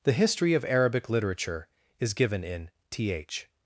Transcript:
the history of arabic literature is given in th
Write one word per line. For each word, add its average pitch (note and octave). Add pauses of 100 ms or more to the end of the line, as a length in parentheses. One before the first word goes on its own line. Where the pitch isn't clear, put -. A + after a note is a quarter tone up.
the C3+
history E3+
of D3+
arabic B2+
literature F#2+ (320)
is A2+
given G2+
in E2+ (180)
th F#2 (180)